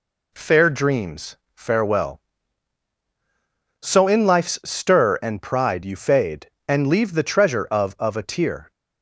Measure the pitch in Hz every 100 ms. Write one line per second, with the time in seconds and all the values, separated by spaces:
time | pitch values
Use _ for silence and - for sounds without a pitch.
0 | _ _ _ - - 156 170 135 143 131
1 | 90 78 - - _ _ - 113 104 101
2 | 76 67 _ _ _ _ _ _ _ _
3 | _ _ _ _ _ _ _ _ - 190
4 | 190 214 208 175 175 - - - - 180
5 | 113 90 117 104 - 131 127 90 95 95
6 | - 139 90 78 - _ - 143 139 185
7 | 226 160 147 - 202 120 - 107 98 -
8 | 113 107 - - 151 71 - _ _ _